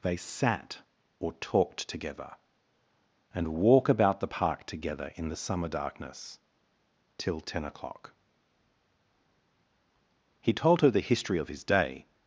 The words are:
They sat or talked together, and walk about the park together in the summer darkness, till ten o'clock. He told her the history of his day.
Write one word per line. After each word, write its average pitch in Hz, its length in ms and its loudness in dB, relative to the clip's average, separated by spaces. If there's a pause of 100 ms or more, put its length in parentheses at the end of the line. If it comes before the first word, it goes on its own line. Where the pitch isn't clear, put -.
They 90 140 0
sat - 640 -2 (380)
or 82 140 -4
talked - 560 0
together, - 460 -10 (1000)
and 85 160 -2
walk 113 400 6
about 107 300 4
the - 80 -4
park - 400 -2
together 76 500 -8
in 80 140 -6
the 80 60 -6
summer 87 320 -4
darkness, 71 720 -10 (760)
till 82 220 -4
ten 78 260 -6
o'clock. - 480 -12 (2250)
He 113 140 0
told 165 280 4
her 143 80 8
the 104 100 4
history 95 380 0
of 73 100 -2
his 73 160 -10
day. 71 440 0 (180)